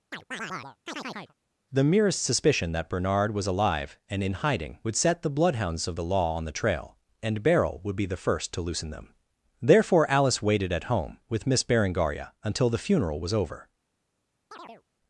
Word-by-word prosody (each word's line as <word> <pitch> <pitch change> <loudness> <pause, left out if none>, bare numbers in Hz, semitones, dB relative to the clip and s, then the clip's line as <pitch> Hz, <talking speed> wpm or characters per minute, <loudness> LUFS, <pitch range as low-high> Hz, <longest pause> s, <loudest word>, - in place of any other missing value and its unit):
The 135 +1 +3
merest 195 +4 +4
suspicion 125 - +2
that 80 0 -4
Bernard 100 +3 0
was 100 -1 -3
alive 90 -7 -1
and 100 0 -3
in 95 +1 -2
hiding 85 -8 -3
would 110 -1 -5
set 170 +3 +3
the 160 - -2
bloodhounds 115 - 0
of 90 - -6
the 85 - -5
law 85 -2 0
on 80 0 -5
the 80 - -7
trail, - - -3 0.2
and 110 -1 -3
Beryl 170 +2 +3
would 100 -2 -5
be 100 -2 -2
the 95 - -4
first 90 - -2
to 90 - -4
loosen 85 -1 -5
them. 75 - -15 0.5
Therefore, 180 -9 +6
Alice 135 -3 +4
waited 105 -3 +1
at 85 -3 -2
home - - -3
with 110 -3 -4
Miss 130 -3 +4
Berengaria 95 -8 0
until 110 +3 +1
the 115 - -2
funeral 135 - 0
was 85 - -4
over. - - -3
100 Hz, 165 wpm, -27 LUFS, 90-135 Hz, 0.5 s, Therefore